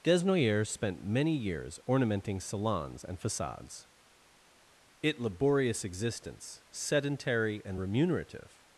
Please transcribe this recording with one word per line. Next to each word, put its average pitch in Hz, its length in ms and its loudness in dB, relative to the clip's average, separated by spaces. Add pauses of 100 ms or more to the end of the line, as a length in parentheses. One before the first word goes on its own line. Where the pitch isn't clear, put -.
Desnoyers 165 640 4
spent - 360 -4
many 139 320 2
years 85 500 -4
ornamenting 107 540 2
salons 92 640 -2
and 90 160 -8
facades. - 680 -6 (1160)
It 156 160 0
laborious 120 640 2
existence, 95 880 -8
sedentary 131 920 0
and 95 160 -6
remunerative. 104 880 0 (120)